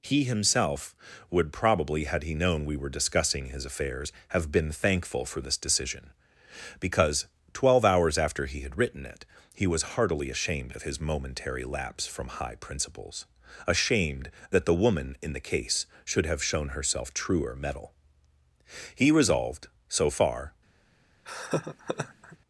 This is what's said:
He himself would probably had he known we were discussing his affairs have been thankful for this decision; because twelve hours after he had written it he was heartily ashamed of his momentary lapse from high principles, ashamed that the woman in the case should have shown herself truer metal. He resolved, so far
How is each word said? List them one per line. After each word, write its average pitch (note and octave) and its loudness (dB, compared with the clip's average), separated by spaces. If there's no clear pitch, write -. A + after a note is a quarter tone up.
He C#3+ 2
himself G#2 0
would E2 2
probably D#2 2
had E2 -2
he D#2+ -4
known D#2+ 2
we D2 -2
were C#2 -6
discussing C#2 0
his C2 -10
affairs C2 -6
have E2 0
been D#2 2
thankful F2+ 0
for - -6
this - -2
decision; - -2
because E2 2
twelve B2+ 6
hours F2 6
after D2+ 0
he C#2 -8
had C2 -8
written C#2+ -2
it - -16
he - -2
was E2 0
heartily D#2 0
ashamed C2 -4
of - -10
his C#2 -8
momentary C2+ -4
lapse C2 -6
from B1 -8
high A#1 -8
principles, - -10
ashamed D#2 0
that F2+ 4
the E2+ 6
woman E2+ 2
in D2+ -4
the - -6
case - -2
should - 0
have D#2+ -2
shown D2+ -2
herself C#2 -4
truer C#2+ 0
metal. C#2 -6
He C#3 6
resolved, D#2+ 4
so - 2
far C#2 0